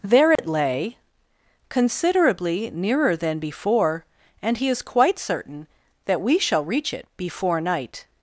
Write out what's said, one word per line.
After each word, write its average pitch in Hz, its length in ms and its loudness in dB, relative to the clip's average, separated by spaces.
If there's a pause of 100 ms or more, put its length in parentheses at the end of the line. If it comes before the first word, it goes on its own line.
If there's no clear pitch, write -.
There 262 280 6
it 294 160 2
lay, 151 500 -2 (720)
considerably 240 1000 0
nearer 214 440 0
than 160 220 -2
before, 160 680 -2 (360)
and 226 160 -2
he 262 140 -2
is 254 120 0
quite - 380 2
certain 147 480 -8 (380)
that 175 160 0
we 269 180 2
shall 156 260 0
reach 240 280 -4
it - 140 -10 (100)
before 180 420 -2
night." 160 460 -4 (180)